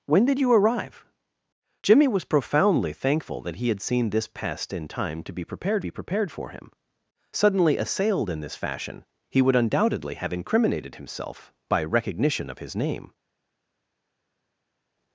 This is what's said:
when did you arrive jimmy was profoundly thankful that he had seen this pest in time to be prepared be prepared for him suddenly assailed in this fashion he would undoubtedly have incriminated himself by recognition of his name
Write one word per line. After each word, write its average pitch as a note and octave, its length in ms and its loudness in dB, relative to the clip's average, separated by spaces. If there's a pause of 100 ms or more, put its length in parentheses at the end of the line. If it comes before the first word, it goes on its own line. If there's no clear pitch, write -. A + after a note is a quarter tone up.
when F3 180 4
did C4+ 140 0
you B3+ 120 2
arrive A3 540 2 (760)
jimmy C4+ 240 8
was G#3 180 0
profoundly D3 680 2
thankful C3 500 -2
that E2+ 160 -6
he A#2+ 120 -2
had G2+ 120 0
seen B2 280 0
this G#2+ 180 0
pest - 460 -6
in E2 140 -6
time E2 360 -4
to F#2+ 100 -10
be E2+ 120 -6
prepared F#3 400 -4
be F2+ 120 -6
prepared F#3 400 -6
for - 200 -8
him - 200 -16 (600)
suddenly F#3 440 4
assailed E3+ 520 -2
in D#2+ 100 -4
this D2 160 -8
fashion - 500 -8 (240)
he C3+ 120 2
would B2+ 160 4
undoubtedly A#2 580 0
have E2+ 180 -6
incriminated F2+ 600 0
himself - 580 -12 (140)
by F2 160 2
recognition F#2 680 0
of B1+ 100 -10
his C#2 160 -10
name G2 360 -4 (2000)